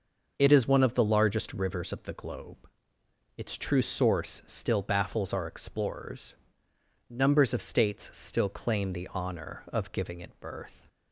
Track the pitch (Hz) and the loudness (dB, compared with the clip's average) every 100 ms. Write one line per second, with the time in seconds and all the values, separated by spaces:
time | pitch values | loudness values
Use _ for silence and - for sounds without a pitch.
0 | _ _ _ _ 139 143 120 135 131 - | _ _ _ _ 6 6 6 4 4 2
1 | 107 107 107 104 - 104 95 90 90 - | 4 4 4 2 -4 -2 -2 -2 -6 -8
2 | - 82 85 69 - - - _ _ _ | -8 -10 -8 -10 -10 -16 -20 _ _ _
3 | _ _ _ - - - - 139 - - | _ _ _ -12 -8 -4 0 2 2 2
4 | 120 92 - - - - - 110 98 101 | 2 2 0 -4 -2 -2 0 -2 0 -2
5 | 98 113 95 98 82 - - - 101 - | 0 -2 -2 -2 -4 -6 -6 -4 -4 -4
6 | - - - - _ _ _ _ _ _ | -10 -8 -8 -10 _ _ _ _ _ _
7 | _ 120 139 147 131 120 - - 107 104 | _ 2 4 6 4 2 0 2 2 0
8 | - - - - 101 - - 107 98 87 | -6 -2 0 0 0 -2 -2 0 0 -4
9 | 90 92 90 85 80 - - 113 98 - | -6 -6 -4 -6 -10 -12 -6 -4 -4 -4
10 | 92 87 92 - 82 73 - - - _ | -6 -6 -12 -12 -12 -10 -12 -18 -20 _
11 | _ | _